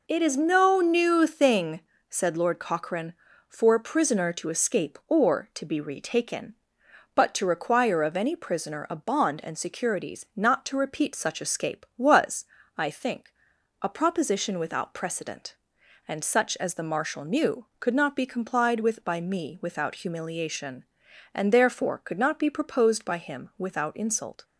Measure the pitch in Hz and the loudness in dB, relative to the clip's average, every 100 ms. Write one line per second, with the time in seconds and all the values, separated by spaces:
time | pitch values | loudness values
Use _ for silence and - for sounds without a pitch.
0 | - 320 320 262 320 370 381 381 349 339 | -2 0 2 2 4 6 6 6 4 4
1 | 339 339 320 - 277 214 165 160 _ _ | 4 4 2 4 4 4 0 -8 _ _
2 | _ - 180 165 175 170 - 170 - 175 | _ -2 -2 2 0 0 -4 -4 -4 -8
3 | 165 - _ _ _ - 226 226 226 320 | -8 -14 _ _ _ 4 6 6 2 0
4 | 320 214 170 170 160 165 - 220 147 - | 2 2 0 -2 -4 -2 0 0 0 -6
5 | _ 320 202 139 - - 156 156 151 139 | _ 4 6 2 -2 -12 -4 -4 -4 -10
6 | - 240 240 - - - _ _ _ - | -2 -2 -2 -8 -10 -18 _ _ _ -20
7 | _ - - - 190 170 - 240 240 165 | _ 2 2 0 -2 -2 2 2 4 2
8 | 151 180 240 339 - 170 160 151 143 160 | 0 0 -2 -4 -4 -4 -4 -10 -8 -8
9 | - 285 190 151 - 156 175 - 240 190 | -2 0 0 0 -10 -8 -10 -4 -2 -2
10 | 147 - - - 220 254 - 269 269 - | -6 -12 -14 0 0 0 -2 -4 -4 -2
11 | 294 - 160 - - - 151 - _ - | -4 -2 -6 -4 -6 -4 -4 -6 _ 0
12 | 262 240 - - - _ _ - 156 - | 6 6 6 -8 -12 _ _ -6 -6 -4
13 | 254 - _ _ _ _ _ _ 196 - | -6 -6 _ _ _ _ _ _ -8 0
14 | 330 339 302 196 - 185 165 131 - - | 0 0 -2 -2 -2 -4 -4 -4 -6 -6
15 | 180 - - 92 - _ _ _ _ _ | -6 -6 -10 -12 -16 _ _ _ _ _
16 | - 156 - 226 - - 180 - 160 156 | -10 -6 0 0 0 -4 -6 -6 -4 -4
17 | 160 147 147 262 240 247 - _ - 254 | -4 -8 -2 0 0 -2 -12 _ -2 0
18 | 285 277 262 247 226 247 240 233 226 220 | 0 0 -4 -6 -2 0 0 2 -2 -2
19 | - 170 175 196 151 180 170 - 147 - | -6 -4 -4 -6 -6 -8 -8 -4 -6 -4
20 | 190 165 160 165 160 - 139 127 _ _ | -8 -6 -8 -6 -6 -6 -10 -12 _ _
21 | _ - - - 202 240 247 - 160 135 | _ -20 -12 -2 4 6 4 2 -4 -4
22 | - 175 269 311 302 294 302 - 226 220 | -8 -2 -2 0 -2 -2 -4 2 2 2
23 | - 170 - 131 185 _ 185 175 151 - | -4 -8 -8 -14 -14 _ -6 -4 -6 -4
24 | 220 - 117 - _ | -4 -4 -6 -16 _